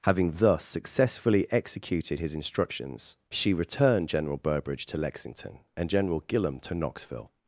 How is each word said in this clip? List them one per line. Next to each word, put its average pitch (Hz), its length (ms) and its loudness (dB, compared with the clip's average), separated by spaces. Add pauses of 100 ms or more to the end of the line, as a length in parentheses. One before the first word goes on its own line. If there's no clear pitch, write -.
Having 90 260 4
thus 92 340 4
successfully - 840 2
executed 90 680 -2
his 80 140 -4
instructions, 76 840 -4 (140)
she - 220 0
returned 92 560 2
General 76 280 -2
Burbridge 71 500 -2
to - 100 -6
Lexington - 640 -8 (180)
and 85 140 -4
General 92 300 2
Gillem 82 420 -2
to - 120 -6
Knoxville. 65 580 -6 (160)